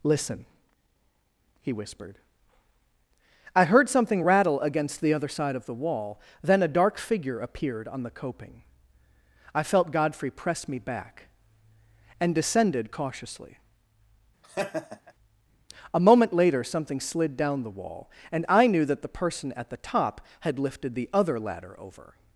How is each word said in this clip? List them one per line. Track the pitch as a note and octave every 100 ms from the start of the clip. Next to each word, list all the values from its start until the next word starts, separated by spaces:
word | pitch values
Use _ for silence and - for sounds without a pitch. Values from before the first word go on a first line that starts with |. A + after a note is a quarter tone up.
"Listen!" | D3 D3 - - - _ _ _ _ _ _ _ _ _ _ _
he | -
whispered. | G#2+ G2+ - F#2 G2 _ _ _ _ _ _ _ _ _ _ _ _ -
I | F#3
heard | E3+ A#3 C#4
something | C4 A3+ G3
rattle | F3 G3 F#3 C#3+
against | D3 D3+ D3 -
the | D#3
other | D3+ C#3
side | - C#3+ C3
of | -
the |
wall; | A#2+ D#3+ B2+ G#2 G#2 - _
then | D3 G3
a | E3+
dark | E3+ G3 -
figure | - C#3+ C3 A#2
appeared | A#2+ - D3 A2+ A2
on | C3
the | A#2+
coping. | - C3+ - - A#2 _ _ _ _ _ _ _ _ -
I | D#3
felt | D3+ F#3+ E3+
Godfrey | D#3 D#3 - C3+
press | - F3+ D#3+ -
me | C3
back, | A#2+ A#2 - - - _ _ _ _ _ _ _ _ -
and | F3
descended | D#3+ D3+ A3+ A3 B2+ G#2+
cautiously. | - C#3 - A#2+ - - - _ _ _ _ _ _ _ _ _ - G3+ - - - - _ _ _ _ _ _ - -
A | E3
moment | F#3 A#3+ A3+
later, | F3 F3+ C3+
something | A#2+ E3 D3+ C#3
slid | - E3 D#3+ B2+
down | D3 C#3+
the | A2+
wall, | G2 F#2 E2+ - - -
and | D#3+ E3
I | G3
knew | B3 F3
that | C#3+ C#3+
the | -
person | - F3 - C#3+
at | B2 A#2+
the | C3+
top | - A#3 C3 - - -
had | E3 C3
lifted | C#3 - C#3
the | A#2+ A#2
other | G3+ F3 A#2
ladder | G#2+ E2+ F#2 -
over. | F#2+ A2+ B2 _ _